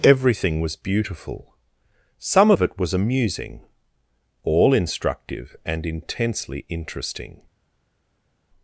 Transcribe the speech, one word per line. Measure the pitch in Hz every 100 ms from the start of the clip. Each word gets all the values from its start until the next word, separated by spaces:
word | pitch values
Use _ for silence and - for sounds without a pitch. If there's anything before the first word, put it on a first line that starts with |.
Everything | - 135 127 110 90 78
was | 80
beautiful, | - - 101 104 85 - 58 - _ _ _ _ _ _ _
some | - 190 214
of | 196
it | 90 -
was | 87
amusing, | 92 107 131 113 - 55 57 - _ _ _ _ _ _ _
all | - 80 113
instructive, | 127 85 - 73 - - 64 60 -
and | - 80 80
intensely | 80 - - 117 - - 69 -
interesting. | 82 78 71 - - 57 50 _ _ _ _ _ _ _ _ _ _ _ _